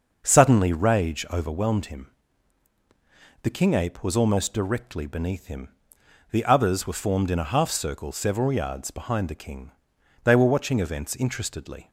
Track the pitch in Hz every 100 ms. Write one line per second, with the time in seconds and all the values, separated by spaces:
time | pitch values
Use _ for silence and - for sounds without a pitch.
0 | _ _ - - 131 113 92 80 107 113
1 | 82 76 - 90 78 78 110 107 - 69
2 | 67 _ _ _ _ _ _ _ _ _
3 | _ _ - _ 113 - 190 123 87 -
4 | 98 101 110 101 - 110 95 120 - 85
5 | 73 82 85 95 - 67 65 _ _ -
6 | _ _ _ 110 113 135 104 95 - -
7 | 107 95 95 87 78 135 160 - 76 71
8 | 76 - 104 101 135 127 69 67 - -
9 | - 113 87 78 - 67 65 _ _ _
10 | _ _ - 123 127 143 - 127 82 76
11 | 73 - 127 - - - - 67 -